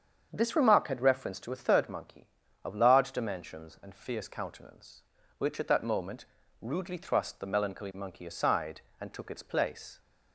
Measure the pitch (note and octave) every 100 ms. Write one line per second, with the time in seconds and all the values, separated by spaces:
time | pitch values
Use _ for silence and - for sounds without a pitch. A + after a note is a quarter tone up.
0 | _ _ _ D3+ A#3+ E4 B3 G3+ - B2
1 | C3 C3 G#2 F#2+ - B2+ - F#3 - F2
2 | D#2+ - _ _ _ _ F#2+ G2+ A#2+ C3
3 | B2+ B2+ A2+ F#2+ - D#2+ D#2+ - G2 -
4 | - A#2 - - F#2 - - - - -
5 | _ _ _ _ C#3+ - - D3 A2+ G#2
6 | F2+ A#2+ - _ _ _ A2+ E3 F3+ F3
7 | - A2+ - - G2 G#2 G2+ F#2 G2+ F#2+
8 | G2 - F2 - C#3+ F#2+ D#2 D#2+ _ _
9 | G2+ - - D#3+ - D#3+ F#2+ - - -
10 | _ _ _